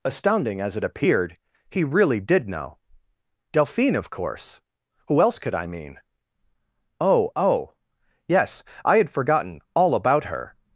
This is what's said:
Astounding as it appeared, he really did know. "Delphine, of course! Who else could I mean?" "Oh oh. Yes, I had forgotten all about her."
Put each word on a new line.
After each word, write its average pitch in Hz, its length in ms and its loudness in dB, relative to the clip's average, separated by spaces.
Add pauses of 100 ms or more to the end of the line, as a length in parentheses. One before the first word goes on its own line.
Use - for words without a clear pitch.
Astounding 139 580 0
as 98 140 -4
it 107 80 -2
appeared, 95 540 0 (320)
he 185 140 -2
really 147 360 2
did 113 300 0
know. 78 300 -10 (720)
"Delphine, 175 440 0
of 98 140 -4
course! - 520 -10 (460)
Who 151 140 2
else 226 160 2
could - 160 -6
I 85 140 -4
mean?" 80 320 -14 (1000)
"Oh 160 360 2
oh. 147 380 0 (540)
Yes, 165 360 0 (200)
I 185 140 4
had 208 120 2
forgotten 120 520 -2 (140)
all 175 200 2
about 123 300 2
her." 67 300 -10 (200)